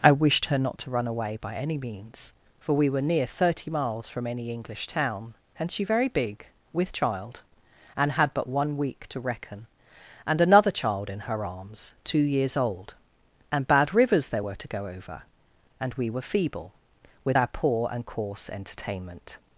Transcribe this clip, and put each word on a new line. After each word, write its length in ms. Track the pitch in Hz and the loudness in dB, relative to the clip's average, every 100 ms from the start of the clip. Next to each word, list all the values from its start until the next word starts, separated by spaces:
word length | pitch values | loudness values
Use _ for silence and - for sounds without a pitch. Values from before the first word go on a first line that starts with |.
I 80 | 151 | 8
wished 340 | 143 151 - | 6 4 2
her 120 | - 139 | 0 0
not 220 | 131 - | 0 -2
to 100 | - | -4
run 180 | 123 120 | -2 -2
away 300 | 117 107 107 | -4 -4 -6
by 160 | 104 | -8
any 220 | 110 143 151 | -6 -4 -4
means, 560 | 123 101 110 - - _ _ _ | -6 -10 -12 -12 -12 _ _ _
for 160 | - | 0
we 160 | 147 147 | 2 2
were 140 | 135 | 2
near 240 | 143 165 127 | 2 0 0
thirty 420 | - 175 160 - | 2 2 2 -4
miles 400 | 156 127 113 - | -2 -2 -4 -6
from 160 | - | -6
any 260 | 120 120 117 | -4 -4 -6
English 360 | 117 113 107 - | -8 -10 -10 -6
town, 460 | 160 135 101 113 - _ - | -2 -2 -4 -10 -16 _ -6
and 120 | 170 | -6
she 120 | - | -2
very 240 | 196 220 254 | 0 0 2
big 400 | 143 117 104 - _ _ | 0 -2 -6 -18 _ _
with 200 | 165 180 | -2 -2
child, 500 | - 127 95 110 - _ _ _ _ - - | 0 -2 -2 -8 -14 _ _ _ _ -14 -2
and 160 | 143 | 0
had 200 | 143 147 | 2 2
but 140 | - - | 2 -2
one 300 | 135 151 143 | 0 0 0
week 300 | 139 - - | -2 -4 -12
to 100 | - | -8
reckon, 480 | 123 117 - 104 113 _ _ - - - | -6 -6 -10 -14 -16 _ _ -20 -20 -10
and 160 | - 156 | -2 2
another 300 | 175 202 208 | 8 8 8
child 380 | - 117 101 104 | 0 0 0 -4
in 120 | 98 | -8
her 240 | - 110 | -4 -4
arms, 480 | 101 92 98 110 - - | -4 -8 -10 -6 -8 -6
two 180 | - 151 | 0 2
years 320 | 147 139 135 | 4 2 2
old, 400 | 143 123 92 - - _ _ _ _ _ | 2 0 -2 -12 -20 _ _ _ _ _
and 160 | 143 131 | -2 4
bad 260 | 143 147 | 6 6
rivers 360 | 208 254 180 - | 4 6 4 2
there 140 | 110 | -4
were 160 | 101 95 | -4 -6
to 120 | - | -6
go 180 | 104 101 | -6 -6
over, 360 | 92 92 85 - _ _ _ _ _ | -8 -12 -14 -14 _ _ _ _ _
and 140 | 131 | -6
we 160 | 131 117 | -2 -2
were 120 | 123 | -2
feeble, 520 | - 208 165 - 87 _ _ _ - _ | -2 0 0 -4 -12 _ _ _ -20 _
with 140 | 135 131 | 2 2
our 120 | 123 | 2
poor 400 | - 151 113 117 | 0 0 2 0
and 120 | 120 117 | -4 -6
coarse 440 | - 104 95 - | -6 -6 -4 -6
entertainment. 880 | 101 95 - - 95 90 90 - - _ | -6 -6 -6 -6 -6 -8 -12 -12 -12 _